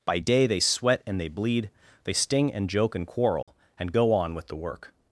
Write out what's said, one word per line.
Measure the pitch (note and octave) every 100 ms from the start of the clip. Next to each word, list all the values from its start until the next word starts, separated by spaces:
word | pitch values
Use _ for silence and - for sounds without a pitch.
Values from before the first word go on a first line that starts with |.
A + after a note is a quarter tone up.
By | - F2
day | F#2 B2+ C3
they | F#2
sweat | - - B2 B2+
and | - G2
they | D#2+
bleed, | D#2 A2+ A#2 G#2 _ _ _
they | -
sting | - - C#3 C#3+
and | G#2 F#2+
joke | G2 A2
and | F#2
quarrel | F2 - A#2 D#2+ - _ _ -
and | F2+
go | A#2 A#2
on | G#2 E2
with | E2 -
the | D#2
work. | D#2+ C2 - _ _